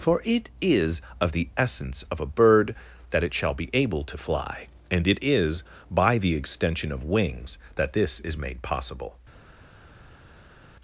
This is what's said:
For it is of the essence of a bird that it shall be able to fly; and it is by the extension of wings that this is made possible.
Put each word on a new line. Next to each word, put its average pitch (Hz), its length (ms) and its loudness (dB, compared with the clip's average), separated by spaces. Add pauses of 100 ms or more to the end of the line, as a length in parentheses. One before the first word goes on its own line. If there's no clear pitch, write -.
For 170 240 2
it 233 240 0 (100)
is 85 400 2 (200)
of 78 120 0
the 85 240 -2
essence 73 540 -2
of 78 100 -6
a 78 60 -4
bird 107 500 6 (360)
that 82 120 2
it 80 120 -2
shall 76 180 0
be 80 180 -6
able 110 340 0
to - 120 -10
fly; - 540 -6 (200)
and 87 160 2
it 98 160 2
is 92 400 2 (300)
by 98 260 4
the 90 180 2
extension 80 580 -2
of 65 100 -8
wings 76 540 -2 (180)
that 73 160 -2
this 101 300 0
is 78 160 -6
made 65 240 -8
possible. - 580 -6 (1600)